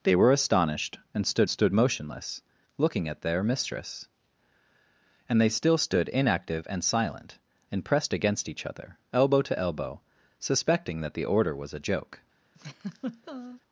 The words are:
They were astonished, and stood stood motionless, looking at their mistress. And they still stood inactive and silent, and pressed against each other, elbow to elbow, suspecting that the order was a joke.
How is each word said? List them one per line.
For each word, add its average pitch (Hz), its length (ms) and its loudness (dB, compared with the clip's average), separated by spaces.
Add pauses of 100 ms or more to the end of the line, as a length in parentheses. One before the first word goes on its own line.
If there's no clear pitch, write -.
They 92 120 4
were 107 160 6
astonished, 87 640 0 (160)
and 104 140 -2
stood 104 220 2
stood 98 240 2
motionless, 95 720 -2 (360)
looking 113 300 0
at 76 120 -8
their 85 240 0
mistress. - 640 -4 (1200)
And 113 120 4
they 110 100 6
still 165 280 2
stood 90 300 0
inactive 87 640 0
and 92 120 -4
silent, - 560 -4 (320)
and 95 140 -4
pressed - 300 0
against 101 340 0
each - 160 -10
other, - 340 -12 (140)
elbow 139 300 4
to - 160 -2
elbow, 78 420 -4 (400)
suspecting 135 640 -2
that 76 120 -4
the 80 120 -2
order 92 280 2
was 71 200 -10
a 73 60 -8
joke. - 420 -4 (1500)